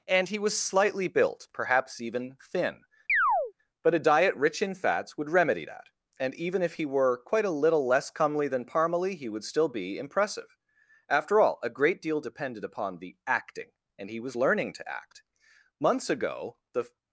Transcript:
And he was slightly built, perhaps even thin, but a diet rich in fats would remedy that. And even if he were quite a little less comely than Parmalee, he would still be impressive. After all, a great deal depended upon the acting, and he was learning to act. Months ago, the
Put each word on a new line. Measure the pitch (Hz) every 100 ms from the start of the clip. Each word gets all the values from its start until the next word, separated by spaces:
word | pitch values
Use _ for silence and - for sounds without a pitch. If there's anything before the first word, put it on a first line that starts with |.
| -
And | 185 180
he | 208
was | 208 208
slightly | - 190 202 196 185
built, | 143 104 - -
perhaps | - 117 127 - -
even | 117 120 127 135
thin, | - 180 135 58 _ _ - 1077 1077 807 508 _ _ _
but | 165
a | 165
diet | 147 151 190
rich | 110 147 -
in | 196
fats | 185 104 87 101 -
would | 147
remedy | 180 156 92
that. | 73 - - _ _ _
And | 131
even | 147 170 185
if | 170
he | -
were | 151 135 131 123
quite | - 220
a | 208
little | 151 156 160 123
less | 131 -
comely | - 151 147 143
than | 127 120
Parmalee, | 165 165 175 185
he | 180 123
would | 107
still | 104 151 160
be | 117 90 95
impressive. | 139 - 202 - - _ _ _ _ _ -
After | 143 - 208
all, | 147 -
a | 120
great | 120 147 202
deal | 160 151
depended | 120 - 139 110
upon | 90 - 101 90
the | 90 - -
acting, | 120 - - - _ _ -
and | 101
he | 113
was | 127
learning | 120 139 208 117
to | - -
act. | 64 - - _ _ _ _ _ _
Months | 156 254 -
ago, | 139 82 64 95 _ _
the | 123 117 _ _